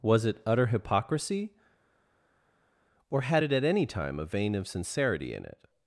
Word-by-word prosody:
Was 110 +1 +4
it 110 -1 -1
utter 120 +3 +4
hypocrisy, 155 - -1 1.6
or 135 0 +1
had 155 +3 +3
it 150 -2 0
at 135 0 +3
any 175 +2 +4
time 70 - -5
a 75 - -5
vein 100 +4 -1
of 95 0 -4
sincerity 85 -8 -2
in - - -10
it? - - -19
115 Hz, 165 wpm, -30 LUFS, 100-155 Hz, 1.6 s, Was